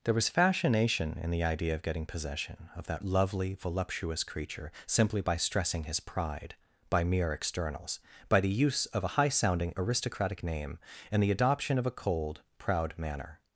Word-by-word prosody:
There 115 - +2
was 115 -1 +4
fascination 115 - +3
in 85 - -3
the 85 0 0
idea 80 0 0
of 80 - -9
getting 80 -1 -3
possession 75 -4 -6
of - - -11
that - - -5
lovely, 95 0 +1
voluptuous 90 -3 -3
creature 75 -1 -8 0.2
simply 105 -2 +4
by 85 -2 0
stressing 85 -2 +1
his 80 +1 -1
pride, 80 -6 -6 0.3
by 85 - +3
mere 90 -2 +1
externals, 75 - -3 0.3
by 100 - +6
the 95 - +1
use 130 +7 +3
of 100 -3 -3
a 90 - -2
high 145 0 +5
sounding 90 - +2
aristocratic 105 -2 -1
name 75 -4 -5 0.3
and 105 0 +4
the 100 0 +4
adoption 135 +6 +3
of 125 - 0
a 125 - -2
cold, 75 -2 -2 0.2
proud 80 -1 -1
manner. 75 -4 -7
90 Hz, 175 wpm, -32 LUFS, 80-110 Hz, 0.3 s, by